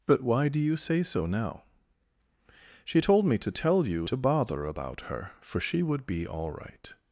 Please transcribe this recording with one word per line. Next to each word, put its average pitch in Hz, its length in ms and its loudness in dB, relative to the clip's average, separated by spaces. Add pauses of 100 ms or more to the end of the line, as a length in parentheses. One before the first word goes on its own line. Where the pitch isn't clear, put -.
But - 160 6
why 131 280 2
do 147 100 0
you 151 160 0
say 165 280 -2
so 90 220 -2
now?"" 95 380 -4 (1200)
She - 180 2
told 202 260 6
me 127 140 4
to - 120 -4
tell 160 360 2
you 85 220 -2
to 131 100 -2
bother 131 480 0
about 73 380 -6
her, - 380 -8
for - 200 -4
she 170 220 0
would 147 240 -2
be 85 200 -2
all 80 260 -6
right." - 420 -14 (180)